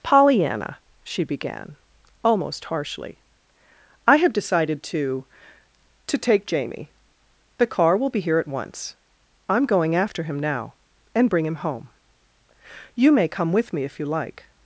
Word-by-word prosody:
"Pollyanna," 275 -1 +4 0.2
she - - -3
began, - - -8 0.5
almost 225 -4 +1
harshly, 155 -3 -7 0.9
"I 280 - +10
have 350 -2 +3
decided 165 -8 0
to 135 -5 -4 0.8
to 305 -3 0
take 210 -6 +2
Jamie. - - -5 0.7
The 240 - +4
car 170 -4 +3
will 270 +7 0
be 230 - -2
here 165 -4 +1
at 165 - -3
once. 135 -2 -8 0.5
I'm 280 - +3
going 170 -9 +2
after 185 -2 -1
him 155 -3 -6
now, 145 -6 -4 0.4
and 240 +2 +4
bring 170 -5 +1
him 160 +1 -3
home. 155 - -7 1.1
You 265 +5 +6
may 200 - +5
come 170 +1 -2
with 225 +1 +1
me 145 -5 -2
if 135 0 -9
you 150 - -4
like." 155 +1 -5
175 Hz, 145 wpm, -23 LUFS, 155-230 Hz, 1.1 s, I